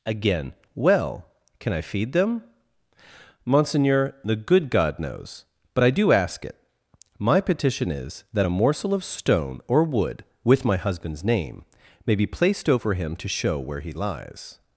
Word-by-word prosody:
"Again, 100 - -1 0.2
well? - - +2 0.3
Can - - -3
I - - -3
feed 110 +6 -5
them?" 215 +6 +1 1.0
"Monseigneur, 140 0 +3
the 110 +1 0
good 150 - +3
God 80 - +1
knows; - - -10 0.3
but 125 - +3
I 125 - +7
do 205 +8 +4
ask - - +2
it. - - -11 0.6
My 190 - +4
petition 145 - -1
is, 70 +1 -8
that 100 -4 +2
a 90 - 0
morsel 145 - +1
of 190 -2 -1
stone 65 -2 -1
or 155 - +5
wood, 125 - -2 0.2
with 130 +2 +5
my 100 -6 +2
husband's 85 -4 -5
name, 105 - -2 0.4
may 110 - +3
be 105 0 +1
placed 180 - 0
over 110 -6 +2
him 80 -3 -4
to - - -9
show 75 - -1
where 70 +2 -7
he - - -9
lies. - - -8
110 Hz, 165 wpm, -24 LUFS, 90-145 Hz, 1.0 s, I